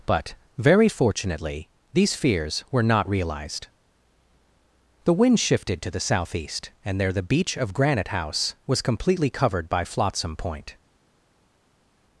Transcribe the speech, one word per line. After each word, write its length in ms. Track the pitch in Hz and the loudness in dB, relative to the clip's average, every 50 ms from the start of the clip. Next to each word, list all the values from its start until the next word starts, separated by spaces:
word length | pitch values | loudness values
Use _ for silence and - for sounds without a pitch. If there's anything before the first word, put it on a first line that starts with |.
| _ | _
But, 300 | - 98 80 - - - - _ _ _ | 0 0 0 0 -6 -16 -18 _ _ _
very 320 | - 110 139 175 208 226 208 | 2 4 6 8 8 6 4
fortunately, 800 | - - 143 107 92 - - 95 82 73 80 78 73 76 - _ _ _ _ _ - | 4 2 2 2 2 0 -4 -4 -4 -4 -6 -8 -8 -8 -12 _ _ _ _ _ 2
these 220 | 175 202 196 - | 2 2 2 0
fears 480 | - - 139 101 82 76 78 - - - _ | 0 2 2 2 2 0 -4 -6 -8 -8 _
were 120 | - 127 110 | 0 0 2
not 240 | 113 113 107 95 | 4 2 2 2
realized. 600 | 95 101 98 87 82 76 71 76 78 - - - _ _ _ _ _ _ _ _ _ _ _ _ _ _ _ _ _ _ _ _ _ _ _ _ _ _ _ _ | 0 0 -2 -2 -2 -6 -8 -10 -10 -12 -14 -14 _ _ _ _ _ _ _ _ _ _ _ _ _ _ _ _ _ _ _ _ _ _ _ _ _ _ _ _
The 100 | 175 170 | 2 4
wind 260 | 175 240 254 240 196 | 4 6 6 6 4
shifted 420 | - - 131 110 - - 95 80 | 4 2 0 0 0 -4 -6 -4
to 100 | - - | -6 -6
the 80 | - 92 | -6 -6
southeast, 720 | - - 120 92 87 - - 87 78 - - - - - _ _ _ | -2 0 0 0 0 -2 -6 -6 -6 -6 -10 -12 -12 -12 _ _ _
and 140 | 104 95 98 | -4 -2 0
there 120 | 98 95 | 0 0
the 120 | 92 98 90 | 0 -2 -2
beach 340 | 87 127 160 185 - - | 0 0 0 0 -2 -2
of 160 | - 131 101 92 | -4 -6 -4 0
Granite 360 | - 135 151 143 107 87 - | 0 2 2 2 0 -2 -2
House 460 | - 92 80 78 - - - - - _ _ | -4 -4 -4 -4 -4 -4 -6 -6 -8 _ _
was 140 | - 131 - | -2 -2 -2
completely 480 | - - 117 - - 185 190 180 151 127 | 0 -2 -2 0 0 0 0 2 0 -2
covered 380 | - - 139 120 95 90 80 | 0 0 0 2 2 -2 -4
by 160 | - 87 87 87 | -2 -2 -2 -2
Flotsam 520 | - - - 107 98 - - - 85 78 | -4 -2 -2 -2 -2 -2 -4 -6 -6 -8
Point. 400 | - - 92 78 73 - - - _ _ _ _ _ _ _ _ _ _ _ _ _ _ _ _ _ _ _ _ _ _ _ _ _ _ _ _ _ | -6 -8 -8 -8 -8 -12 -18 -20 _ _ _ _ _ _ _ _ _ _ _ _ _ _ _ _ _ _ _ _ _ _ _ _ _ _ _ _ _